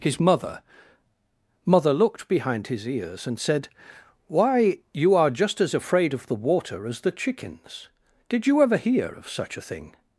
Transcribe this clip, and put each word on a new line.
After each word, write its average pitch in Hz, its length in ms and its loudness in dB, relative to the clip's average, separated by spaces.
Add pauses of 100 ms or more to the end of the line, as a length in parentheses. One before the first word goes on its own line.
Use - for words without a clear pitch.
His 147 180 -2
mother 165 440 0 (1040)
mother 170 260 4
looked 185 340 0
behind 123 420 -2
his 110 200 -6
ears 95 380 -8
and 120 120 -6
said: 147 300 -2 (600)
"Why 220 500 2 (160)
you 170 200 4
are 160 160 6
just 127 300 -2
as 160 140 0
afraid 160 400 0
of 123 120 -8
the 110 140 -4
water 113 460 -2
as 117 160 -8
the 180 100 -2
chickens." - 800 -10 (400)
Did 240 160 -2
you 285 160 4
ever 226 160 4
hear 220 300 0
of - 200 -14
such - 300 -8
a - 40 -14
thing! 78 320 -14 (240)